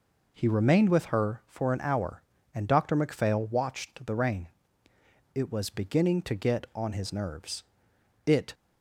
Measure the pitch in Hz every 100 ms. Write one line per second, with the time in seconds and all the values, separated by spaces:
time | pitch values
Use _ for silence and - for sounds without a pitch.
0 | _ _ _ - 117 107 117 180 214 170
1 | - 113 104 110 _ - 131 127 143 135
2 | 90 - _ _ _ 110 104 139 - 151
3 | 151 - 110 107 110 120 131 - - -
4 | 120 110 127 98 87 _ _ _ _ _
5 | _ _ _ 135 127 110 98 - 98 151
6 | 175 180 - 104 123 120 - - 113 101
7 | 95 104 95 76 - - _ _ _ _
8 | _ _ - 143 - - _ _